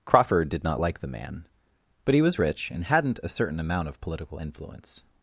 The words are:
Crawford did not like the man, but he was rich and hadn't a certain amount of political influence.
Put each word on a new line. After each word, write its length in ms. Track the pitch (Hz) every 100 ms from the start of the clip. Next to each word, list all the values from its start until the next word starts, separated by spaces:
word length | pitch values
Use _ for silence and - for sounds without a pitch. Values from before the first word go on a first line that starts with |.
Crawford 440 | - 127 123 90 80
did 140 | 80
not 180 | 82 67
like 220 | 85 -
the 60 | 67
man, 400 | 57 64 80 - _ _ _ _ _
but 100 | -
he 60 | 143
was 180 | 160 170
rich 340 | 80 - -
and 140 | 80
hadn't 340 | 87 156 143 -
a 60 | -
certain 300 | - 104 80
amount 300 | 80 90 80
of 120 | -
political 380 | - 80 76 76
influence. 680 | 78 - - - - - _ _